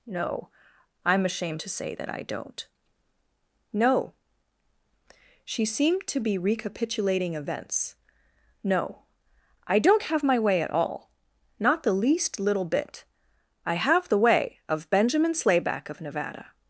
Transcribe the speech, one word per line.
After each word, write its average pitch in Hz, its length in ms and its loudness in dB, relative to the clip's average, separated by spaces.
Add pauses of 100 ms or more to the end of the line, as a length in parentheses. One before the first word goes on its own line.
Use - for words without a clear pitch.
"No. - 440 -6 (560)
I'm 185 200 2
ashamed 165 360 -4
to - 80 -12
say - 260 -8
that - 140 -8
I - 140 -8
don't. - 440 -10 (1040)
No" 220 420 2 (1300)
She - 200 -2
seemed 311 440 0
to 277 120 -4
be 214 180 0
recapitulating 190 960 -2
events. - 640 -6 (680)
"No 190 380 0 (640)
I 196 120 4
don't 381 260 6
have 302 200 -2
my 269 140 2
way 202 240 2
at - 80 -4
all - 400 -2 (480)
not 247 240 2
the 208 100 2
least 247 460 0
little 196 260 0
bit. - 400 -4 (600)
I 170 100 0
have 294 340 2
the 208 100 4
way 202 500 4
of 156 220 -2
Benjamin 302 440 4
Slayback - 540 0
of - 120 -10
Nevada." 147 520 -8 (180)